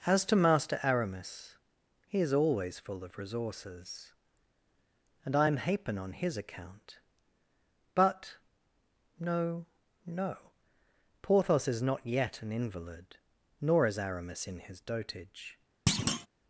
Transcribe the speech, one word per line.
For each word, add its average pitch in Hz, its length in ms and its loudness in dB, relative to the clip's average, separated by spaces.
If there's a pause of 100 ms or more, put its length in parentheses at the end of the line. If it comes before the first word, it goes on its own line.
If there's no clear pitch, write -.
As 185 180 4
to - 100 4
Master 160 460 4
Aramis, 107 760 -2 (500)
he 202 140 0
is 147 120 2
always 127 460 2
full 95 240 -8
of 87 160 -12
resources, 98 920 -8 (1080)
and 135 120 -2
I 147 120 6
am 151 120 4
hapen 123 420 -2
on 95 140 -6
his 165 240 -4
account. 95 640 -12 (920)
But, 190 420 2 (840)
no, 170 460 -2 (400)
no; 175 480 -6 (680)
Porthos 131 460 4
is 117 160 0
not 135 240 -2
yet 120 340 0
an 110 120 -6
invalid, 92 640 -6 (440)
nor 151 240 4
is 104 140 0
Aramis 90 480 -6
in 90 140 -8
his - 180 -16
dotage. - 800 -8 (920)